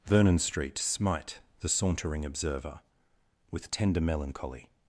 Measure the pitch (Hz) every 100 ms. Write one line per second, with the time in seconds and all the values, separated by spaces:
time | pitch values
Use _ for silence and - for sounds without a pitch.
0 | - 104 98 87 - - 69 - - -
1 | 101 80 - - _ _ 87 - 95 85
2 | 80 76 73 71 80 69 73 - _ _
3 | _ _ _ _ _ 85 - - 101 85
4 | 82 78 69 - 67 62 - _